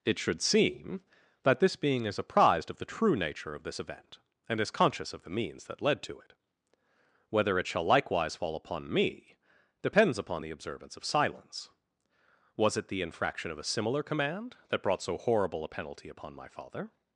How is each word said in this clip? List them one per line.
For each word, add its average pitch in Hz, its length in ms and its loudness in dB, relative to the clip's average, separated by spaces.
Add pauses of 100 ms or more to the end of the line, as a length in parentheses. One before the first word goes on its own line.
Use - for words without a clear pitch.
It 113 120 2
should - 240 -2
seem, - 600 2 (420)
that 131 160 6
this 185 160 4
being 131 300 0
is 101 140 -2
apprised 98 500 4
of - 80 -10
the - 80 -8
true 208 300 2
nature 80 380 -4
of 73 100 -12
this 82 160 -8
event, 78 380 -12 (320)
and 113 100 0
is 107 120 0
conscious - 420 2
of 78 100 -14
the - 60 -14
means 85 360 -6
that - 160 -10
led 123 220 0
to - 160 -12
it. - 180 -20 (960)
Whether 101 300 4
it 87 80 0
shall 85 180 -2
likewise 92 520 2
fall 80 180 -4
upon 78 380 -6
me, - 440 -2 (460)
depends 165 360 4
upon 85 240 -4
the 78 100 -8
observance 71 460 -12
of - 80 -16
silence. - 680 -2 (840)
Was 107 200 4
it 104 120 -4
the 95 140 -2
infraction 85 480 -4
of 76 80 -8
a 76 60 -10
similar 120 380 0
command, 156 540 -4 (120)
that - 140 -2
brought 92 200 2
so 87 140 -4
horrible 92 480 0
a - 40 -8
penalty 76 400 -10
upon 73 260 -14
my 67 140 -14
father? 113 420 -10 (240)